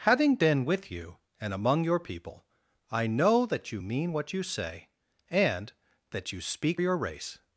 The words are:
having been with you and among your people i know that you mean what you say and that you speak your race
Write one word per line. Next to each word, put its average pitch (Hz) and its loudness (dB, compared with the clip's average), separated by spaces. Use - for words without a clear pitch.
having 262 6
been 147 4
with 185 -2
you 82 -10
and 104 -6
among 123 2
your 170 0
people - -12
i 113 0
know 180 4
that 139 -6
you 101 -6
mean 139 -2
what 147 -4
you 190 -4
say 85 -8
and 117 0
that 98 -6
you 92 -8
speak - -4
your 180 0
race 82 -6